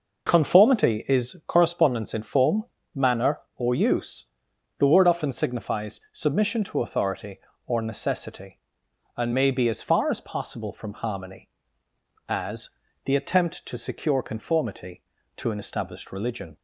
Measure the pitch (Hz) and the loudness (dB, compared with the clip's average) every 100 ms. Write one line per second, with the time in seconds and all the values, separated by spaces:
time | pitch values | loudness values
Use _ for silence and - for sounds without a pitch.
0 | _ _ - 170 147 185 226 254 131 107 | _ _ 2 2 8 8 8 6 2 0
1 | - 135 117 - - 170 170 - 147 120 | 2 0 0 -8 0 4 4 4 2 2
2 | 107 110 107 139 131 208 214 _ _ 139 | -2 -6 -2 0 2 0 -4 _ _ -2
3 | 131 120 127 156 _ - 123 127 233 - | 0 2 0 -2 _ -4 -2 2 2 0
4 | - - - _ _ _ _ _ 139 175 | -2 -10 -12 _ _ _ _ _ 4 6
5 | 175 170 143 - 131 120 - 110 107 - | 6 2 -2 -2 -2 -4 -4 -4 -4 -8
6 | _ - 151 151 208 226 196 139 117 123 | _ -2 0 2 0 -2 -2 -4 -2 0
7 | 98 95 104 95 _ _ - 117 110 107 | -2 -2 -10 -14 _ _ -4 -2 -2 -4
8 | - 127 - - 95 _ _ _ _ _ | -4 -4 -6 -10 -16 _ _ _ _ _
9 | _ - 120 123 135 131 120 110 - 170 | _ -6 -2 2 0 2 0 0 0 0
10 | 302 226 - 147 - 120 104 - 104 98 | 2 -2 -4 -6 -6 -6 -8 -8 -10 -6
11 | 113 98 92 98 _ _ _ _ _ _ | -6 -6 -8 -14 _ _ _ _ _ _
12 | _ _ - 104 92 113 - _ _ _ | _ _ -4 -4 -2 -6 -8 _ _ _
13 | - 135 - 185 175 - - 120 - - | -2 -2 2 0 0 -6 -10 -6 -6 -4
14 | 156 135 - 113 - 160 123 - 92 90 | 0 0 -2 -8 -2 -2 -2 -6 -14 -14
15 | _ _ _ - 120 104 101 110 87 - | _ _ _ -6 -4 -2 -4 -4 -6 -8
16 | - 98 117 120 87 78 | -10 -4 -4 -4 -12 -12